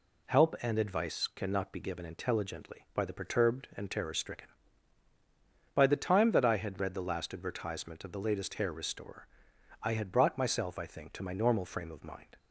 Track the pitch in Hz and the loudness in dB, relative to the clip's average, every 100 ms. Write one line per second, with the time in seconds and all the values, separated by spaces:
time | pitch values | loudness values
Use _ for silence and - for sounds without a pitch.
0 | _ _ - 131 156 - 120 110 101 92 | _ _ 2 6 6 2 -2 0 0 0
1 | 85 - - - 95 98 92 87 80 87 | -2 -4 -6 -4 0 0 -2 -6 -6 -6
2 | 85 85 - 113 98 82 - - _ - | -8 -4 0 0 0 -8 -12 -18 _ -4
3 | 92 90 92 - 117 127 - - 104 - | -2 -6 -2 4 4 4 -10 -8 -4 -4
4 | 82 80 - - - _ _ _ _ _ | -2 -4 -6 -10 -14 _ _ _ _ _
5 | _ _ _ _ _ _ _ - 135 143 | _ _ _ _ _ _ _ 4 6 4
6 | - 185 226 170 123 107 101 92 95 95 | 4 4 6 4 4 2 -2 -2 -2 -2
7 | 92 85 - 92 92 - 85 82 - 82 | -2 -2 -4 -4 -6 -4 -6 -6 -8 -10
8 | 95 98 107 101 92 - 95 80 - - | -8 -4 0 0 -2 -2 -2 -2 -6 -8
9 | - - - - - _ - - 117 113 | -12 -14 -18 -20 -20 _ -20 -6 -2 -2
10 | 101 120 156 - 127 - 92 90 85 - | 2 4 4 4 0 0 -2 -6 -10 -10
11 | 78 - 92 95 117 110 92 - 82 78 | -12 -6 -4 2 2 2 0 -6 -6 -10
12 | 80 - - - _ | -12 -14 -16 -20 _